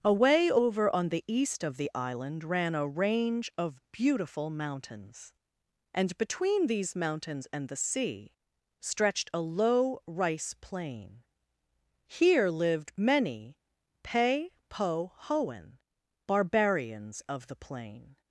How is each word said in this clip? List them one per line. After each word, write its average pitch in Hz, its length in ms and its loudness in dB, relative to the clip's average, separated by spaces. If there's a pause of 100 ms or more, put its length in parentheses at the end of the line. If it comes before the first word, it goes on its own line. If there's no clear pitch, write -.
Away 269 460 6
over 220 400 4
on 175 200 2
the 165 180 -2
east 254 360 -2
of 139 140 -4
the 143 160 -4
island 127 500 -4
ran 170 300 0
a 147 140 0
range 226 680 0
of 165 260 -4 (100)
beautiful 196 580 0
mountains. 135 840 -8 (600)
And 185 240 0
between 370 480 2
these 214 300 -2
mountains 156 580 -4
and 143 160 -6
the 139 60 -8
sea 143 580 -4 (460)
stretched - 520 0
a 170 80 -2
low 226 680 2
rice 165 480 -2
plain. 120 680 -10 (840)
Here 330 420 4
lived 165 480 0
many 180 600 0 (420)
Pe 262 480 0 (200)
po 175 460 -2
hoan, 135 600 -4 (480)
"Barbarians 175 1040 0
of 135 160 -6
the 135 100 -12
plain." 117 600 -14 (160)